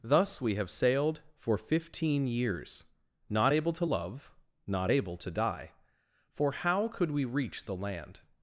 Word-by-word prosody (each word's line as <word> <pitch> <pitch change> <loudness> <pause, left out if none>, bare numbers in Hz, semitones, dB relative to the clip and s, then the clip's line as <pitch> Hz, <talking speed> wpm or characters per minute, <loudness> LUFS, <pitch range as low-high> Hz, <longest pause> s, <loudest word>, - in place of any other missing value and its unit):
Thus 165 - +5
we 110 -5 +1
have 100 -3 -2
sailed 145 - +3
for 115 -7 0
fifteen 160 -2 0
years; 120 -6 -2 0.4
not 110 +6 +4
able 155 +3 +2
to 170 +1 -1
love, 145 -4 -3 0.3
not 95 -2 +1
able 90 -10 +1
to 90 - -5
die. 80 - -3 0.6
For 145 -1 +1
how 180 +8 +1
could 175 -9 -1
we 145 -2 0
reach 130 0 -3
the 100 -4 -4
land 95 -4 -7
140 Hz, 155 wpm, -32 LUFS, 105-160 Hz, 0.6 s, Thus